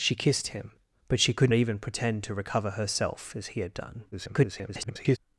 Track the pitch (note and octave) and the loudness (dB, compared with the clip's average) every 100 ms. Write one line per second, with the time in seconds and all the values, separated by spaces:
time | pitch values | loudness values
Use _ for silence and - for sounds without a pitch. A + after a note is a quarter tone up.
0 | - A2+ D3+ - - G#2 G2 _ _ _ | 0 2 2 2 -2 -8 -12 _ _ _
1 | _ B2+ - A#2 C3 A#2 A#2 G#2 - - | _ 4 4 6 6 6 4 0 -4 -2
2 | A#2+ A2 G#2 G2+ G2 A2+ G#2 G2 G2+ - | -2 -2 -4 -6 -2 -2 -2 -2 -2 0
3 | G#2 - - A#2 - A#2 F2 - - A2+ | -2 -4 -10 -10 -8 -6 -4 -6 -10 -14
4 | - F#2+ - - B2 - G2 G2+ - - | -12 -12 -4 2 2 0 -10 -8 -10 -2
5 | - B2+ _ | 0 0 _